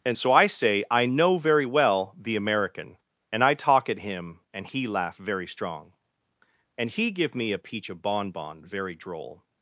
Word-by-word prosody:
And 125 -3 -1
so 130 +2 +2
I 160 - +9
say 105 - +1
I 120 +1 +4
know 165 +9 +3
very 155 -3 +3
well 100 -8 +2
the 115 -1 -4
American 105 -1 -2 0.4
and 110 +3 +2
I 135 +2 +6
talk 140 -3 +3
at - - -4
him 90 -4 -10
and 95 0 -10
he 130 -2 -4
laugh 95 -5 -3
very 95 -2 -5
strong. - - -9 0.9
And 115 -1 -3
he 225 - -1
give 175 -7 -2
me 115 -4 -2
a 100 - -3
peach 110 -5 -10
of 85 -3 -14
bonbon 85 -7 -5
very 95 0 -7
droll. - - -13
105 Hz, 185 wpm, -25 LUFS, 95-130 Hz, 0.9 s, I